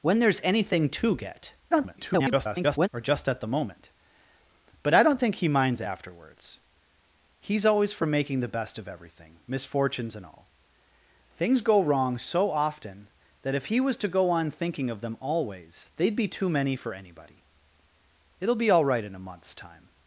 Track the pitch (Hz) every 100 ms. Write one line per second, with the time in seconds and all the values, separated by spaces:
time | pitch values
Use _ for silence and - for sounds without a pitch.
0 | 151 226 233 175 175 220 196 175 151 -
1 | 233 190 98 - - - _ 320 - -
2 | - 185 135 131 107 104 147 - 202 120
3 | 123 143 - 127 110 139 117 85 - _
4 | _ _ _ _ _ _ _ _ 147 170
5 | 277 269 233 - 160 143 131 113 107 92
6 | 92 85 78 - - - _ _ _ _
7 | _ _ _ _ - 208 214 208 208 -
8 | 156 147 143 135 120 117 107 - 98 87
9 | 85 - 80 80 - 131 - 143 135 127
10 | 113 104 85 - _ _ _ _ _ _
11 | _ _ _ - 196 262 214 208 156 139
12 | 127 123 - 170 196 151 151 - 104 98
13 | 101 _ _ _ 135 135 - 226 269 240
14 | 196 185 185 170 156 - 170 160 131 107
15 | 113 113 135 165 120 95 82 - - -
16 | 196 214 214 - 190 151 135 131 117 95
17 | 92 82 80 - _ _ _ _ _ _
18 | _ _ _ _ 190 233 226 175 139 120
19 | 104 95 92 90 - - 85 85 - _